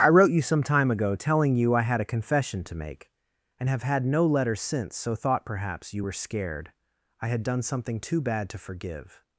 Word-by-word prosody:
I - - +9
wrote 185 +5 +9
you 165 - +3
some 150 +1 +2
time 140 -1 +4
ago 105 -3 +1
telling 155 +1 +3
you 120 0 +4
I 120 - +4
had 120 -1 +1
a - - -3
confession 115 -3 -1
to 90 - -12
make 75 -3 -11 0.5
and 125 +1 -1
have 130 -3 -1
had 135 -1 0
no 150 +6 +3
letter 135 -7 +2
since, 100 - -4
so 115 -2 -3
thought 130 +4 0
perhaps 100 -3 -7
you 105 -1 -5
were 100 - -4
scared 90 -6 -6 0.5
I 110 - -4
had 120 -2 -2
done 125 -1 -1
something 120 -3 -4
too 165 +8 -1
bad 110 -7 -2
to 110 - -10
forgive. 90 -6 -11
120 Hz, 215 wpm, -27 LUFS, 100-135 Hz, 0.5 s, I